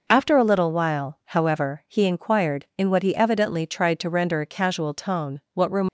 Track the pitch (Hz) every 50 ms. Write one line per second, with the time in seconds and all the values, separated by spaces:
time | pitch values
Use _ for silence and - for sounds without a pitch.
0 | _ _ 214 262 - - 311 269 240 214 202 185 175 165 160 170 165 160 151 143
1 | 139 131 156 _ _ - - 170 160 160 156 147 143 135 143 151 _ _ - 214
2 | 202 185 175 170 - - 220 214 180 156 143 139 - _ _ - 196 190 190 185
3 | 180 190 - - 220 226 226 208 208 - 165 165 160 - - - 185 170 165 -
4 | - 170 170 175 175 175 170 151 151 _ - - 190 185 175 - 160 151 143 -
5 | - 202 185 170 151 139 135 147 _ _ _ 185 180 165 180 196 190 185